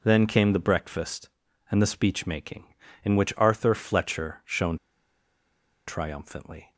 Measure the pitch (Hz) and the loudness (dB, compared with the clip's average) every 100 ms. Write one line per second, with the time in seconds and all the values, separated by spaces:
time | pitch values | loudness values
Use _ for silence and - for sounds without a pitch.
0 | 110 110 107 113 104 95 85 90 - - | 4 4 4 4 4 2 2 0 -2 -8
1 | 82 - - _ _ _ _ 104 104 - | -8 -10 -16 _ _ _ _ 0 0 0
2 | 104 - - 76 - - - _ - - | -2 -2 -6 -8 -10 -18 -18 _ -20 -8
3 | - 101 98 - 110 110 117 107 - 95 | 0 2 0 4 2 4 0 -2 0 -2
4 | - - 80 - - - 87 82 _ _ | 0 -8 -10 -12 -10 -4 -2 -4 _ _
5 | _ _ _ _ _ _ _ _ - - | _ _ _ _ _ _ _ _ -12 -8
6 | 78 73 - 76 - 80 - | -8 -10 -12 -16 -16 -20 -20